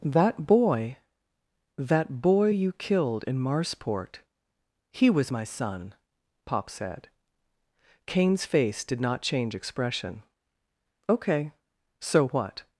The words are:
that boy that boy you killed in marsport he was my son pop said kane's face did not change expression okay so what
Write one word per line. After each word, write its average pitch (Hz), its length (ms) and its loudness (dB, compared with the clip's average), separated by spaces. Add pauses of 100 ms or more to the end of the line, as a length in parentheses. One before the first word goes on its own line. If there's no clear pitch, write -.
that 165 440 2
boy 143 520 4 (800)
that 139 440 0
boy 196 280 4
you 190 240 0
killed 135 560 0
in 131 100 -2
marsport 127 840 -4 (720)
he 254 180 4
was 147 220 2
my 113 140 -2
son 95 500 -6 (520)
pop 110 240 -4
said - 380 -10 (1000)
kane's 185 400 2
face 123 380 0
did 120 160 -6
not 123 220 -2
change 120 340 -2
expression 110 680 -6 (880)
okay 156 440 0 (480)
so 147 280 2
what 117 360 -6 (160)